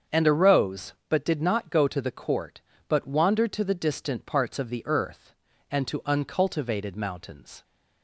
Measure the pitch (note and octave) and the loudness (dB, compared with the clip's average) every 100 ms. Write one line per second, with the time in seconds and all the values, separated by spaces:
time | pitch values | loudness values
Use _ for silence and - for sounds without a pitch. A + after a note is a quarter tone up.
0 | _ D#3+ D#3 D3+ F#3+ D#3+ G2 F#2+ - - | _ 2 2 6 6 6 4 -4 -14 -20
1 | _ D#3 D3+ D#3 E3 A3 - E3 C#3+ C#3+ | _ -2 0 0 2 0 0 2 2 0
2 | B2 - - A#2+ D#2+ - _ _ _ D3+ | -4 -6 -2 -2 -4 -14 _ _ _ -2
3 | - C#3+ F3 G#3+ A3+ - F#3+ F3+ D#3+ - | 0 2 2 2 0 -2 -4 0 -2 -2
4 | - A#2+ - D3 A#2+ - A#2+ A#2 - D3+ | -4 -6 -2 -2 0 -4 -6 -6 -2 -2
5 | F#2 - - _ _ _ _ C#3+ C3+ D3 | -2 -8 -20 _ _ _ _ -4 -2 -4
6 | - D3 C#3 - F#3 - A#2 G#2+ G2 F#2+ | 0 -2 0 0 0 0 -2 -4 -4 -6
7 | G#2 F2+ - D2 - - _ _ _ _ | -6 -6 -12 -18 -18 -20 _ _ _ _